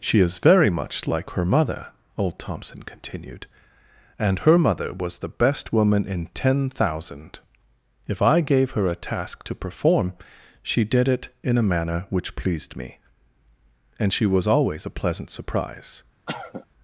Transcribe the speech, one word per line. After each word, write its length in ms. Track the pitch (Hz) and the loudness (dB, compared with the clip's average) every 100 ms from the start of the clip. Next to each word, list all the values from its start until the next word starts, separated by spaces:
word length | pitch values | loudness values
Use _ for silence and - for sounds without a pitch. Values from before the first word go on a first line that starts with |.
"She 160 | - 107 | 2 4
is 200 | 87 - | 4 4
very 320 | 156 190 131 | 4 6 4
much 360 | 85 53 - - | 0 -4 -6 -2
like 220 | 82 - | -4 -2
her 140 | - | -2
mother," 440 | 87 135 131 - - _ _ - | 2 2 2 -4 -10 _ _ -4
old 220 | 95 - | -4 -4
Thompson 420 | - 82 - - | -10 -8 -8 -10
continued, 640 | - - - 90 73 - - _ _ _ _ _ _ - | -16 -14 -10 -10 -10 -14 -16 _ _ _ _ _ _ -2
"and 220 | 104 95 | 0 4
her 180 | - 175 | 6 6
mother 380 | 139 80 73 | 4 0 -4
was 240 | 92 92 - | -4 -6 -6
the 100 | 90 | -10
best 440 | - 123 143 - | 0 0 0 0
woman 340 | 110 107 104 98 | 2 4 4 0
in 200 | 90 85 | -6 -6
ten 420 | - 131 139 135 | -2 0 0 -2
thousand. 680 | - 95 80 - 73 76 - _ _ _ _ _ _ - | -2 -2 -2 -8 -12 -16 -20 _ _ _ _ _ _ -8
If 160 | 104 | 0
I 180 | 104 160 | 4 4
gave 300 | 151 135 131 | 4 2 2
her 160 | - 92 | 0 0
a 80 | |
task 480 | 87 - 101 87 - | -2 -4 -6 -6 -10
to 140 | - - | -10 -8
perform, 580 | 92 - 151 175 90 - - - - _ | -8 0 2 2 0 -4 -20 -20 -20 _
she 220 | - - | -4 0
did 240 | 107 123 127 | 2 2 2
it 260 | 127 - _ | 0 -4 _
in 160 | 135 120 | 0 2
a 100 | 107 | 2
manner 380 | 87 82 85 95 | 2 0 -4 -2
which 260 | 92 - - | -4 -2 -4
pleased 400 | 95 80 - 65 | -2 -2 -6 -10
me, 240 | 64 - _ _ _ _ _ _ _ _ _ _ | -12 -14 _ _ _ _ _ _ _ _ _ _
and 140 | 101 | -2
she 120 | - | 2
was 220 | 104 95 95 | 2 4 4
always 400 | 131 120 78 - | 2 2 -4 -8
a 140 | - | -4
pleasant 300 | 90 82 69 | -2 -2 -8
surprise. 720 | - - 104 71 57 - - _ _ - - - - - _ | -10 -4 -4 -4 -10 -16 -18 _ _ -12 -12 -12 -16 -18 _